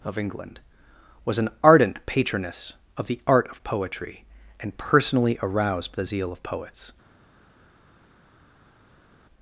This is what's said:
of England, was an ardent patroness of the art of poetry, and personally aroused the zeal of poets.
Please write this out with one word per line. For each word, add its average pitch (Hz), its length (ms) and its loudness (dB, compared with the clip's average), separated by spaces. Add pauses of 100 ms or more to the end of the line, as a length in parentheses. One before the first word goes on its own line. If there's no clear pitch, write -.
of 104 140 -4
England, 95 420 -6 (640)
was 107 120 2
an 110 120 2 (140)
ardent 151 420 8
patroness - 680 -2 (240)
of 110 100 -4
the 120 200 -4
art 131 220 6
of - 140 -16
poetry, - 640 -6 (340)
and 104 180 -8
personally 123 640 -2
aroused 98 540 -4
the 98 100 -4
zeal 92 280 -6
of 87 100 -14
poets. - 500 -12 (2500)